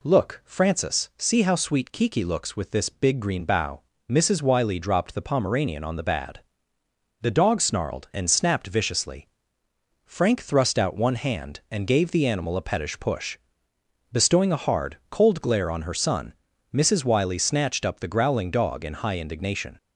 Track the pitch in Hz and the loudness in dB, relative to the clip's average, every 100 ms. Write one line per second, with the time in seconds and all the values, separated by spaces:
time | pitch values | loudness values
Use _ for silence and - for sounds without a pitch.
0 | 139 185 - - _ - 190 185 71 - | 6 4 4 -12 _ 2 2 2 -2 -4
1 | - _ - 233 185 175 - 143 123 - | -6 _ 0 2 2 0 2 0 -2 -2
2 | 131 - 87 82 - - 98 107 - _ | 0 0 0 -2 -4 -6 -2 -2 -2 _
3 | 135 135 104 92 82 92 76 69 _ _ | 0 2 -2 -2 0 0 0 -8 _ _
4 | - 123 - 180 139 123 113 90 92 92 | 0 0 2 0 2 2 2 -2 0 0
5 | - - - 139 95 123 139 76 78 80 | 0 -8 -2 -2 0 0 -2 -4 -6 -4
6 | 78 78 65 - _ _ _ _ _ _ | -2 -2 -4 -16 _ _ _ _ _ _
7 | _ _ 120 110 202 233 - 98 73 65 | _ _ 0 2 2 2 0 -2 -4 -8
8 | - 98 90 - 175 151 - 107 - 87 | -10 -6 0 0 0 -2 -2 -2 -2 -6
9 | - 65 - _ _ _ _ _ _ _ | -8 -12 -18 _ _ _ _ _ _ _
10 | _ - 185 247 - 139 127 - 92 98 | _ 0 2 2 2 2 4 2 0 0
11 | 120 120 139 95 69 71 _ 107 95 131 | 0 0 -4 -4 -8 -14 _ -6 2 2
12 | 175 170 135 101 85 90 - 90 76 - | 2 0 0 0 -2 -4 -2 -4 -4 -4
13 | - - - - _ _ _ _ _ _ | -4 -4 -6 -12 _ _ _ _ _ _
14 | _ 117 - 175 196 156 - 92 69 - | _ 0 4 4 4 0 0 0 -2 -10
15 | _ - 220 170 120 110 87 82 82 80 | _ 4 4 4 0 2 2 -2 -4 -4
16 | - 98 57 - _ _ _ 127 160 202 | -2 -2 -4 -16 _ _ _ 0 2 2
17 | 131 107 95 92 - 143 139 - 101 - | 2 2 2 -2 0 0 0 -2 -4 -4
18 | 90 104 131 127 90 117 95 65 78 76 | -4 0 2 0 0 0 0 -2 -8 -6
19 | 110 92 78 80 98 98 - - _ | -4 -4 -6 -6 -4 -4 -8 -14 _